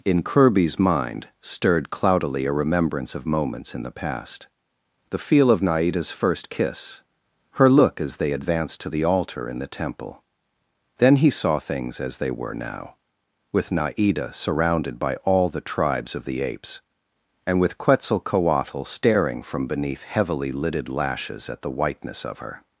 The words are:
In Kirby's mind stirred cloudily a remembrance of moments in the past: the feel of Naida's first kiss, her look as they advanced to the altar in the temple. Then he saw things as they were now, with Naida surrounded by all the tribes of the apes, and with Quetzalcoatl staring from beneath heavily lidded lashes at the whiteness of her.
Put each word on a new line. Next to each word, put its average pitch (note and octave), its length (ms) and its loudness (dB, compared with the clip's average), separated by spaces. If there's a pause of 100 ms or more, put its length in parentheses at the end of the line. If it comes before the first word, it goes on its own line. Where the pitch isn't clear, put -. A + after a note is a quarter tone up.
In F2 200 2
Kirby's G2+ 560 4
mind C2 480 0 (140)
stirred - 500 0
cloudily D#2 540 0
a C#2 60 0
remembrance D2 640 0
of C#2 140 -8
moments C#2 480 -4
in A#1+ 80 -6
the B1 80 -8
past: - 560 -8 (640)
the F#2+ 80 -4
feel C#3 320 6
of F#2+ 100 4
Naida's E2+ 480 0
first - 400 -2
kiss, - 520 -6 (500)
her C3 180 6
look B2+ 320 6
as D2 160 -4
they D#2 140 0
advanced D#2 500 -2
to - 80 -8
the D#2 140 -2
altar E2 440 0
in B1 120 -8
the C2+ 80 -6
temple. C#2+ 560 -8 (760)
Then C3+ 200 8
he C#3+ 120 6
saw D#2+ 300 2
things C2 400 -6
as C2 180 -6
they C2 140 -2
were A1+ 240 -6
now, G#1+ 400 -10 (560)
with F#2+ 200 0
Naida D#2+ 600 0
surrounded E2 640 0
by C2+ 200 -2
all F#2 320 2
the D2+ 120 -6
tribes C#2 540 -2
of D2 100 -8
the C2 160 -4
apes, - 400 -8 (640)
and F#2 160 2
with F2+ 160 2
Quetzalcoatl E2+ 1080 0
staring E2 580 0
from C2+ 240 -6
beneath C#2+ 340 -4
heavily D#2+ 500 -2
lidded C#2+ 380 -4
lashes C2 580 -6
at A#1+ 140 -10
the C#2+ 100 -6
whiteness C#2+ 540 -6
of G#1+ 140 -10
her. A1+ 240 -14 (180)